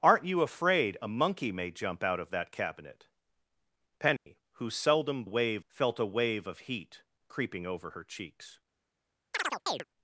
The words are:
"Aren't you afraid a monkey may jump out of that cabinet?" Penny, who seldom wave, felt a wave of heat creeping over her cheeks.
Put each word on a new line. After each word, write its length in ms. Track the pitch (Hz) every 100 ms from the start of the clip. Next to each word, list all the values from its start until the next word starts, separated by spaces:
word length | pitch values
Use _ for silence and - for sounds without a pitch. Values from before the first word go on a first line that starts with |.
"Aren't 220 | 160 214
you 160 | 175 180
afraid 560 | 151 - 175 185 110 92
a 80 | 107
monkey 440 | 113 170 190 123
may 180 | 92 90
jump 340 | 87 104 87
out 160 | 95 90
of 120 | 85
that 200 | 90 87
cabinet?" 560 | - 90 80 76 - - _ _ _ _ _ _ _ _ _
Penny, 400 | 147 143 - - _
who 180 | - 117
seldom 540 | - 151 156 143 139
wave, 400 | 101 113 117 107 -
felt 280 | - 127 -
a 80 |
wave 400 | 107 107 117 107
of 220 | 95 87 -
heat 360 | 120 - - _ _ _
creeping 360 | - 123 90
over 260 | 87 90 82
her 140 | 87
cheeks. 580 | 80 - 85 _ - - _ _ _ _ _ _ _ 440 302 240 381 151 151 _